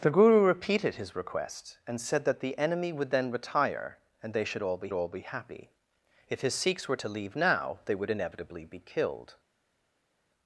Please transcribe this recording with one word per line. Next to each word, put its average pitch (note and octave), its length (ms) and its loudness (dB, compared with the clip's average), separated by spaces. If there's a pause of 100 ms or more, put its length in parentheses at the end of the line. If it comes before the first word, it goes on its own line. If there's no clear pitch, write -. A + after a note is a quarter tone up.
The D#3 80 4
Guru G#3+ 340 8
repeated F3+ 520 2
his G2 200 -10
request, - 720 -6
and A#2+ 160 -6
said C#3+ 240 -2
that C3 140 2
the C3 180 -4
enemy E3+ 340 0
would C#3 200 -4
then B2+ 180 2
retire, A2+ 720 -2 (240)
and A2 100 -8
they G#2+ 120 0
should G#2 180 -4
all F#2 140 -2
be F#2+ 160 -10
all F2 140 0
be F#2 120 -8
happy. - 520 -12 (580)
If B2 100 -4
his B2+ 140 0
Sikhs - 340 0
were C3 80 0
to B2 120 -6
leave G#2 280 -6
now G2+ 480 0
they A2+ 100 0
would G2 160 -2
inevitably F2 540 -4
be F2 160 -14
killed. C#2+ 540 -4 (1120)